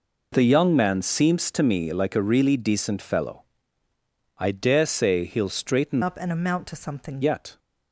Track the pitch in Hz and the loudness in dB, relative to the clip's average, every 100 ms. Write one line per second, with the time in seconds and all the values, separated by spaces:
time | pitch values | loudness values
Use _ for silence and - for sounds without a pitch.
0 | _ _ _ 135 120 143 180 151 104 95 | _ _ _ 2 4 4 4 4 2 0
1 | - - 151 170 - - 139 92 82 87 | -2 2 2 2 -2 0 0 0 -2 -2
2 | 98 113 101 123 135 139 110 104 - 101 | -2 0 2 2 2 0 0 -2 -2 -4
3 | - 87 64 - _ _ _ _ _ _ | -2 -4 -4 -12 _ _ _ _ _ _
4 | _ _ _ _ 95 98 123 143 160 - | _ _ _ _ -4 0 2 2 2 0
5 | 107 90 87 110 95 - - 131 147 131 | 2 2 0 -2 -2 -4 -2 -2 0 -2
6 | 180 - 180 165 180 180 - 156 - 143 | -2 -4 -6 -4 -2 -4 -6 -12 -10 -12
7 | - 139 143 143 - - _ _ _ | -12 -2 -2 -2 -10 -20 _ _ _